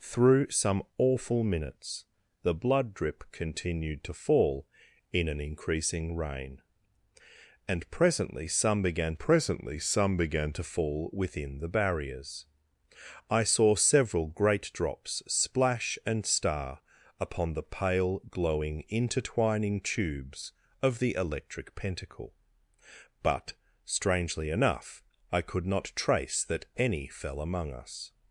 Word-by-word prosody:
"Through 130 +4 +6
some 100 -2 +3 0.2
awful 125 -2 +2
minutes 80 - -4 0.4
the 85 - +1
'blood 125 +3 +1
drip' 75 - -5
continued 80 -2 -5
to - - -8
fall 70 -1 +3 0.5
in 85 -3 +2
an 75 -1 -4
increasing 80 +3 -2
rain; 65 -4 -7 1.0
and 85 -2 -3
presently 165 - +2
some 105 +4 +3
began 85 -3 0
presently 155 - +2
some 95 +4 +2
began 80 -3 0
to - - -6
fall 75 +2 -3
within 75 -8 -5
the 85 +2 -6
Barriers. 80 -5 -2 0.8
I 115 +1 +4
saw 110 0 +6
several 100 - +5
great 100 +4 +2
drops - - -4
splash 130 -2 +2
and 110 -3 -1
star 70 -7 0 0.4
upon 85 -2 -3
the - - -7
pale 95 0 0
glowing 75 -3 -3
intertwining 110 -3 0
tubes 70 - -4 0.3
of 130 -3 +1
the 125 -1 +2
Electric 85 -5 -5
Pentacle; 95 -4 -8 0.9
but, - - 0 0.3
strangely 85 -5 0
enough, 80 - 0 0.3
I - - +2
could 90 0 -4
not 95 -1 -2
trace - - +2
that - - -4
any 100 - 0
fell 70 +2 -8
among 85 -4 -4
us. - - -11
90 Hz, 120 wpm, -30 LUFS, 75-105 Hz, 1.0 s, Through